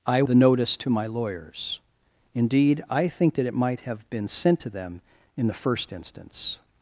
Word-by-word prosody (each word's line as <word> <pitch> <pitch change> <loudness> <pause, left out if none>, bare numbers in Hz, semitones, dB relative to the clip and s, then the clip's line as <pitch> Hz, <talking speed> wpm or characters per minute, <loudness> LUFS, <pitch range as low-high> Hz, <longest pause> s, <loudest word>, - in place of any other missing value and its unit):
I 125 +2 +3
the 125 - +1
notice 125 -1 +6
to - - -6
my 110 -3 +1
lawyers; 105 -8 -6 0.5
indeed 140 +5 +3
I 155 +7 +1
think 165 -2 +1
that 135 -2 0
it 125 - -3
might 125 0 -1
have 115 -2 -10
been 110 -4 -5
sent 175 - +2
to 125 - -9
them 90 -4 -11 0.3
in 115 - 0
the 110 - -1
first - - -3
instance." - - -8
125 Hz, 185 wpm, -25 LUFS, 110-135 Hz, 0.5 s, notice